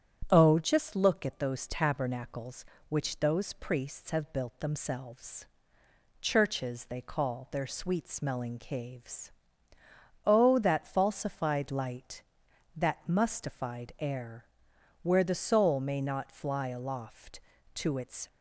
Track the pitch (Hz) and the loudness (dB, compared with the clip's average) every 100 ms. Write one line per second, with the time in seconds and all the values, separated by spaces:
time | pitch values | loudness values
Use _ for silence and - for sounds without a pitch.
0 | _ _ - 175 160 160 - 302 - 196 | _ _ 6 8 8 6 4 0 0 2
1 | 196 175 - - 139 131 - - 151 139 | 2 2 -6 -4 -4 -4 -6 0 0 2
2 | 127 123 120 117 120 - - - _ 151 | -2 -4 -8 -10 -12 -14 -20 -20 _ -2
3 | - - 151 165 202 - - 156 139 - | -2 0 2 2 -2 -10 -4 -4 -4 -12
4 | - 160 151 135 120 _ 151 151 - 127 | -4 -4 -2 -4 -4 _ -4 -4 -4 -6
5 | 131 120 - - - _ _ _ _ _ | -8 -16 -16 -16 -18 _ _ _ _ _
6 | _ _ - 226 208 - 123 120 - 123 | _ _ 0 2 2 0 -6 -8 -8 -10
7 | - - 135 123 127 143 135 - 180 180 | -6 -2 -2 -2 -6 -6 -6 -6 -2 -4
8 | - - 143 127 120 120 - 135 120 123 | -4 -6 -4 -4 -6 -8 -6 -8 -8 -16
9 | - - - - _ _ _ - - - | -16 -16 -16 -20 _ _ _ -20 -20 -20
10 | - _ - 214 247 262 202 156 - 190 | -20 _ 4 6 6 6 4 2 0 2
11 | 196 - 202 - 156 147 139 135 131 123 | 2 0 -8 -2 0 0 0 -2 -4 -6
12 | _ - _ _ _ _ _ 160 160 - | _ -18 _ _ _ _ _ 0 0 0
13 | - 180 226 - - - 123 120 120 - | -2 0 0 -2 -10 -8 -8 -6 -12 -6
14 | 147 135 117 113 _ _ _ _ _ _ | -4 -4 -8 -14 _ _ _ _ _ _
15 | 170 185 180 175 - 220 190 135 135 139 | 2 2 4 -2 2 4 4 2 0 -2
16 | 139 135 - - 147 139 131 123 131 131 | -2 -4 -6 -8 -4 -2 -4 -6 -6 -6
17 | 113 - - - _ _ _ - 165 135 | -8 -18 -20 -20 _ _ _ -4 -2 -2
18 | 123 - - _ | -6 -12 -16 _